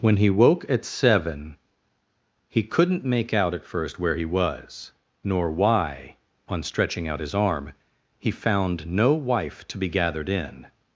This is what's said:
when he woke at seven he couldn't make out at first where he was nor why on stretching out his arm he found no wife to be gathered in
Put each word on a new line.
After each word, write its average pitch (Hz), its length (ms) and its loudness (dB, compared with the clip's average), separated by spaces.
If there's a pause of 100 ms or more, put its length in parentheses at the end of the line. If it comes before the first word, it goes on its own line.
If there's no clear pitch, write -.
when 107 160 4
he 101 140 4
woke 117 360 6
at 123 160 -2
seven 78 720 0 (920)
he 110 140 0
couldn't 170 420 0
make 120 300 0
out 92 180 2
at 85 100 -8
first 80 360 -6
where 85 160 0
he 82 100 -2
was 82 680 -4 (300)
nor 90 280 0
why 80 680 0 (300)
on 87 160 -4
stretching 90 440 -2
out 76 120 -4
his 78 160 -6
arm 90 380 0 (440)
he 110 140 -2
found 92 560 -2
no 107 260 2
wife 120 540 -4
to - 100 -12
be 95 100 -2
gathered 82 400 -2
in 73 380 -6 (300)